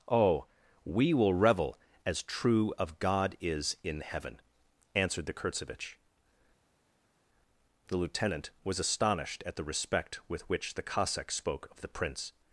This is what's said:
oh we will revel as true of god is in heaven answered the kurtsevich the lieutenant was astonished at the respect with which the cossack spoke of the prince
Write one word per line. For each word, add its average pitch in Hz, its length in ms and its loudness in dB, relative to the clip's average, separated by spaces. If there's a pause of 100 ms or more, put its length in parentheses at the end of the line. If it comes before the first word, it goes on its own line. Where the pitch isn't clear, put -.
oh 98 380 6 (380)
we 123 300 2
will 107 200 6
revel 90 460 4 (260)
as 87 180 -2
true 110 540 2
of 85 220 -4
god 95 400 0
is 78 440 -2
in 76 180 -4
heaven 65 420 -8 (540)
answered 92 320 0
the 90 60 -6
kurtsevich - 640 -6 (1900)
the 95 100 0
lieutenant 87 520 -2 (140)
was 92 160 -2
astonished - 680 0
at 87 100 -6
the 80 80 -4
respect - 640 -4
with 82 220 -6
which - 240 -2
the - 80 -4
cossack - 480 -2
spoke - 400 -4
of - 120 -16
the 90 80 -10
prince - 440 -6 (180)